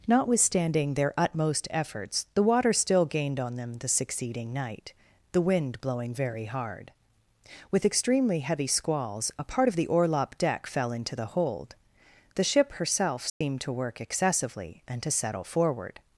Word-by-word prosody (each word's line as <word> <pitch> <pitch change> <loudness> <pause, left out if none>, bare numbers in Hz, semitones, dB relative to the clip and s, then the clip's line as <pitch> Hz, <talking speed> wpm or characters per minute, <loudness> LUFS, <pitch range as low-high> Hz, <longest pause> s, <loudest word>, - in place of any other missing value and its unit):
Notwithstanding 185 - +4
their 140 0 +1
utmost 160 -3 0
efforts 160 -2 -3
the 200 - +4
water 235 +1 +5
still 185 -4 +5
gained 145 -3 -3
on 120 -1 -4
them 120 -1 -8
the 130 +2 -9
succeeding 120 0 -1
night, 125 -6 -7 0.4
the 180 - +3
wind 170 -9 0
blowing 120 -3 -4
very 120 -4 -4
hard, 120 +1 -8 0.8
with 195 +1 +1
extremely 245 -3 +3
heavy 145 -1 -2
squalls, 125 -7 0
a 150 - -6
part 255 - +2
of 245 - +2
the 165 -1 0
orlop 160 -5 +1
deck 170 -4 -1
fell 125 -4 -2
into 115 +3 -6
the 115 -1 -7
hold; 175 -1 -2 0.6
the 190 - +2
ship 285 +7 +4
herself 170 -5 0
seemed 140 -4 -3
to 135 - -5
work 125 -2 -5
excessively, 120 - -1
and 125 -1 -8
to 155 - -3
settle 110 -5 0
forward. 165 -6 -1
145 Hz, 160 wpm, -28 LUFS, 125-175 Hz, 0.8 s, water